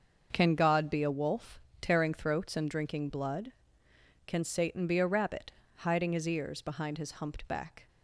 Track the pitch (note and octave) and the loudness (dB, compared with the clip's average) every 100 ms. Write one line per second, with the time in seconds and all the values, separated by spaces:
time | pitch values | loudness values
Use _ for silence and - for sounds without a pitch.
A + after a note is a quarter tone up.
0 | _ _ _ - F3 D#3+ D#3+ D#3 D3+ D3+ | _ _ _ 2 4 6 6 6 2 0
1 | D3 C#3 D3 A3+ - - - - - E3+ | 0 2 0 0 -6 -20 -20 -10 2 4
2 | D#3+ D#3 D#3 D3+ - D#3 D3+ D#3 D3+ D3+ | 4 0 0 0 -2 -4 -2 -2 -4 -4
3 | D3 C#3 C#3 D3 B3 _ _ _ _ _ | -4 -4 -4 -4 -8 _ _ _ _ _
4 | _ _ - F3 E3 - E3+ - F3 E3+ | _ _ -4 -2 -2 0 -2 0 2 2
5 | F3+ G3+ G3+ - - - _ - F3 E3+ | 4 2 0 -6 -12 -20 _ -6 0 2
6 | F3 E3+ D#3+ E3 C#3 - - C#3+ D3+ D3+ | 2 0 0 -2 -4 -8 -8 -6 -6 -4
7 | D3 - D3+ - - - D#3+ - - _ | -8 -6 -8 -8 -6 -6 -8 -16 -20 _